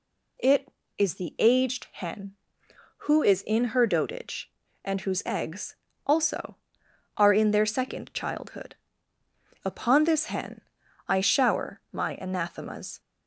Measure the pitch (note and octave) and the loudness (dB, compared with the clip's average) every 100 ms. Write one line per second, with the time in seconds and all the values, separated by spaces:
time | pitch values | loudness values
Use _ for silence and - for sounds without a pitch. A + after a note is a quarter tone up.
0 | _ _ _ _ C4 C#4+ - _ _ - | _ _ _ _ 4 4 2 _ _ -2
1 | G3+ - F3 - A3 B3+ B3+ - - - | -2 0 -8 2 4 4 2 -4 -12 -8
2 | F3 - G3 _ _ _ _ - _ _ | -8 -6 -12 _ _ _ _ -20 _ _
3 | - D4+ A#3+ F#3 - A3 A#3+ B3+ A#3 E3 | 2 4 6 2 2 0 2 2 2 2
4 | C#3+ - - - - _ _ _ - F#3+ | 0 -6 -10 -12 -14 _ _ _ -4 -2
5 | G3 F#3 - F#3+ D3 F#3 - - _ _ | -2 -4 -2 -4 -4 -6 -12 -16 _ _
6 | - D#4+ - - - - _ _ _ _ | 0 0 0 -4 -10 -16 _ _ _ _
7 | _ - G#3 G3+ G#3+ G#3 G#3+ - B3+ - | _ 2 4 4 4 2 0 -2 -4 -6
8 | - - D3 - - - - - _ _ | -8 -8 -6 -6 -8 -12 -12 -16 _ _
9 | _ _ _ _ _ _ F#3+ - - C#4 | _ _ _ _ _ _ -8 -4 2 4
10 | D#4 D#4 - G3 - - _ _ _ _ | 4 0 -2 -6 -6 -14 _ _ _ _
11 | - F#3+ G3 - B3 A2+ - - _ F3+ | -2 0 2 2 2 2 -4 -10 _ -6
12 | F3 - F#3 F#3 E3+ - - - F#3 - | -6 -4 -4 -4 -4 -8 -10 -10 -12 -16
13 | _ _ | _ _